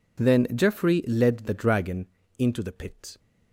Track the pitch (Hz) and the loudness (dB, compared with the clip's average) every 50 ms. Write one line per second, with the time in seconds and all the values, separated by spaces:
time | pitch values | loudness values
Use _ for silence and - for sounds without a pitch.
0 | _ _ _ - 117 127 127 123 123 - 120 117 185 202 208 - - 170 175 175 | _ _ _ 0 2 4 4 4 2 0 0 0 0 0 0 0 0 0 0 0
1 | - 120 117 113 120 120 117 113 110 - 104 - - 113 110 101 90 90 90 92 | 0 -2 0 2 2 2 2 0 -6 -8 -8 -2 0 0 0 0 -2 -4 -6 -8
2 | 92 _ _ _ _ _ _ - 127 120 117 - 95 90 - _ 82 80 - _ | -8 _ _ _ _ _ _ -2 -2 -2 -2 -2 -8 -8 -10 _ -14 -14 -14 _
3 | - - - _ _ _ _ _ _ _ | -20 -20 -20 _ _ _ _ _ _ _